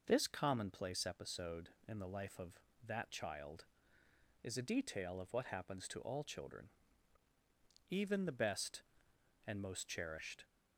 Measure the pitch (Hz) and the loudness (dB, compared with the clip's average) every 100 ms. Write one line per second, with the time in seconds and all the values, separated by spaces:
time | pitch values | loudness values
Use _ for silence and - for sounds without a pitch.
0 | - 240 - - 147 123 101 - 95 90 | 8 6 6 4 4 6 2 0 -2 0
1 | 92 - - - 85 85 85 - - 107 | 0 -2 -6 -2 -2 -2 -6 -14 -6 -4
2 | 92 98 98 - 87 - - - 110 113 | -2 -2 -4 -6 -8 -10 -20 -16 -2 -2
3 | - - 85 76 73 80 - _ - - | -2 -4 -2 -4 -6 -10 -14 _ -20 -20
4 | - - - - 120 117 123 247 - 104 | -20 -20 -20 -8 -2 -2 2 2 2 -2
5 | 90 92 92 120 135 92 92 95 - - | -2 -2 0 0 0 -4 -2 -6 -4 -6
6 | - 135 - - 69 - 104 - - - | -2 -2 -4 -6 -6 -8 -14 -18 -20 -20
7 | _ - _ _ _ _ _ - - 185 | _ -20 _ _ _ _ _ -20 -2 0
8 | 202 202 185 127 110 95 - - - - | 4 4 2 4 4 4 -2 -6 -14 -20
9 | - _ _ _ - 101 98 90 - - | -20 _ _ _ -4 -2 0 -4 -4 -2
10 | 82 78 - - - _ _ | -2 -2 -6 -10 -14 _ _